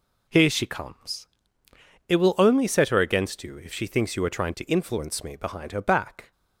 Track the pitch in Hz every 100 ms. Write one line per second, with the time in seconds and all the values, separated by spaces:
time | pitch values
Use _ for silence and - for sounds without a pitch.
0 | _ _ _ 165 156 - - - - -
1 | - - - _ _ _ _ _ _ _
2 | - 175 185 175 208 262 247 - 143 110
3 | 90 95 95 - 71 71 82 - 110 123
4 | 110 - 87 - 85 85 - 180 - 110
5 | 76 - - 71 - 85 78 101 101 170
6 | - - _ _ _ _